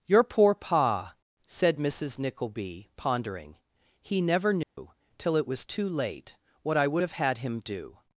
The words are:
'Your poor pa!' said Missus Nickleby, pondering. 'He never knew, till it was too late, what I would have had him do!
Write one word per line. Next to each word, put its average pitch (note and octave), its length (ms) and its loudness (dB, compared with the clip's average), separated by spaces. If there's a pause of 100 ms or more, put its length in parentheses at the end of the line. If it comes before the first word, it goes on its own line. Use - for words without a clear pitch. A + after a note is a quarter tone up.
'Your G#3+ 160 6
poor G#3 320 6
pa!' A#2 580 2 (340)
said E3 300 0
Missus D3 400 -4
Nickleby, G#2+ 800 -6
pondering. G2+ 600 -4 (440)
'He G3 180 -2
never F3+ 320 2
knew, D#3+ 380 -4 (300)
till E3 160 0
it D3+ 120 2
was B2+ 160 -4
too G3+ 240 -4
late, B2 500 -6 (260)
what D#3 140 0
I C#3+ 100 4
would D#3+ 160 0
have F3 120 -2
had C3 260 0
him A#2 200 -4
do! F#2 400 -10 (200)